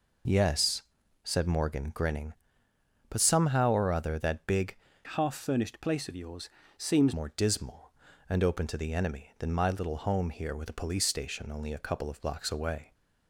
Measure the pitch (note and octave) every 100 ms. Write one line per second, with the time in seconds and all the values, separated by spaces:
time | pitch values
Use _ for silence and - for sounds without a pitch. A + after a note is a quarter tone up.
0 | _ _ - G2 F#2+ D#2 - - _ _
1 | _ _ - F2+ E2+ D#2+ D#2 D2 C#2+ -
2 | E2 D2 D2+ - _ _ _ _ _ _
3 | _ A#2 - E3 D#3+ C3 B2 G#2+ G2 E2
4 | D#2 D#2 D#2+ D#2+ - F#2+ F#2+ - _ _
5 | - - D3+ C#3 - C3 G#2+ - D#3+ D#3
6 | - F2+ E2+ F2 - _ - _ - D#3+
7 | C#3 E2 D2+ - G#2+ G#2 C2 - - _
8 | - - - F2+ F2+ F2 D#2+ D#2+ D#2 D#2+
9 | F#2 C#2 - _ E2 E2+ F#2 G2 E2+ D#2
10 | - G2 F2 - D#2 C#2+ D2+ - E2 F#2+
11 | - - C2+ - - D2 D2+ D2 - E2
12 | D2 C#2+ D2+ C#2+ - D2+ D#2+ D2+ - _
13 | _ _